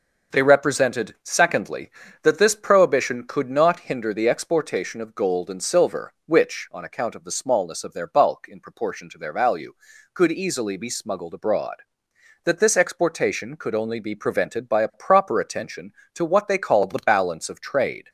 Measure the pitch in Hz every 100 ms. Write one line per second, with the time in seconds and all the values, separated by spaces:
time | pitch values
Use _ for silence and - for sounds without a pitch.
0 | _ _ _ 135 135 139 151 135 127 120
1 | 104 _ - - 170 127 92 65 - -
2 | - _ 156 151 214 214 - 196 170 135
3 | - 123 120 147 127 139 165 175 - 131
4 | 110 104 113 - - 165 147 104 90 113
5 | 110 - 98 90 87 92 - 175 135 85
6 | - _ - 156 - - - 90 87 -
7 | 117 92 85 - 135 117 87 78 90 90
8 | 85 143 107 - - 95 - _ 107 -
9 | 85 82 80 85 120 87 65 _ _ -
10 | _ - 175 - 190 131 107 95 117 -
11 | 107 95 85 87 107 95 62 - _ _
12 | _ _ _ _ - 170 214 185 175 -
13 | 170 - 117 - 113 151 123 107 113 117
14 | 107 104 101 95 87 117 123 107 110 _
15 | - 190 190 110 - 98 80 - 95 _
16 | _ - 165 196 202 196 - 110 95 -
17 | - 101 92 82 - 92 - 139 98 55
18 | -